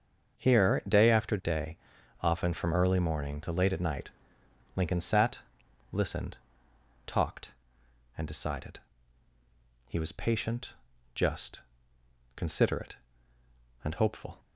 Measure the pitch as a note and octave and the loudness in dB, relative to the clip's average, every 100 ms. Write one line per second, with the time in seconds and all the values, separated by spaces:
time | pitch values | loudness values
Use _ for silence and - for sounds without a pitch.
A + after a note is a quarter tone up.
0 | _ _ _ _ C3 A#2+ F#2+ C#3 - G#2 | _ _ _ _ 2 4 4 2 2 6
1 | A2+ A2+ - G2+ - D#2 D2+ E2 _ - | 6 4 0 -2 0 -2 -4 -10 _ -20
2 | _ _ E2+ E2 F2 F2 F2 E2 F#2 F#2 | _ _ 0 2 0 0 0 2 2 2
3 | E2+ D#2 C#2+ D2 F2 E2+ F#2 F2 F2 C#2+ | 2 -2 -4 -6 -4 0 0 0 -2 -4
4 | - _ _ _ _ _ _ - F2+ F2 | -10 _ _ _ _ _ _ -2 0 0
5 | - G#2 A#2 - - _ _ _ _ G2 | 2 2 2 -2 -18 _ _ _ _ -2
6 | G2 D#2 D#2 - _ _ _ _ _ _ | 0 -2 -6 -10 _ _ _ _ _ _
7 | - A2+ D2+ - - _ _ _ _ _ | -4 0 0 -4 -16 _ _ _ _ _
8 | _ - D#2 D#2 D#2 C#2 D2 - _ _ | _ -8 -4 -2 -2 -4 -10 -16 _ _
9 | _ _ _ _ _ _ _ _ _ E2 | _ _ _ _ _ _ _ _ _ -4
10 | D#2+ - - A2+ - A#2+ - - _ _ | -2 -2 -2 -2 -2 -4 -8 -18 _ _
11 | _ - E2+ D#2 - - _ _ _ _ | _ 0 0 0 -8 -10 _ _ _ _
12 | _ _ _ - D#2+ - A#2 - - - | _ _ _ -6 -2 2 2 0 -8 -16
13 | _ _ _ _ _ _ _ _ E2 - | _ _ _ _ _ _ _ _ -6 0
14 | G#2+ - - - _ | 0 0 -14 -14 _